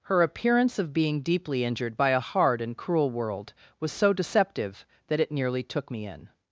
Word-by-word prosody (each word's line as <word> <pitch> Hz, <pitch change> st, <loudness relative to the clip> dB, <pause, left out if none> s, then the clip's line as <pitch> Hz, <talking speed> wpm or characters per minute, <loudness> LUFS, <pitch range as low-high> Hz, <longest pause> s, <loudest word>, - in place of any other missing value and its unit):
Her 185 Hz, -2 st, +3 dB
appearance 240 Hz, -, +3 dB
of 165 Hz, -7 st, -2 dB
being 150 Hz, -2 st, +1 dB
deeply 150 Hz, -5 st, -1 dB
injured 120 Hz, -1 st, -3 dB
by 140 Hz, +3 st, +3 dB
a 130 Hz, -1 st, +4 dB
hard 120 Hz, -1 st, +2 dB
and 115 Hz, 0 st, -5 dB
cruel 160 Hz, -6 st, +1 dB
world 110 Hz, -4 st, -5 dB, 0.3 s
was 155 Hz, -1 st, -4 dB
so 200 Hz, -1 st, +4 dB
deceptive 185 Hz, -, -1 dB, 0.2 s
that 155 Hz, 0 st, 0 dB
it 160 Hz, -, +1 dB
nearly 130 Hz, -3 st, -1 dB
took 140 Hz, 0 st, -6 dB
me 110 Hz, -4 st, -7 dB
in. 100 Hz, -, -14 dB
140 Hz, 195 wpm, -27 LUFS, 120-175 Hz, 0.3 s, a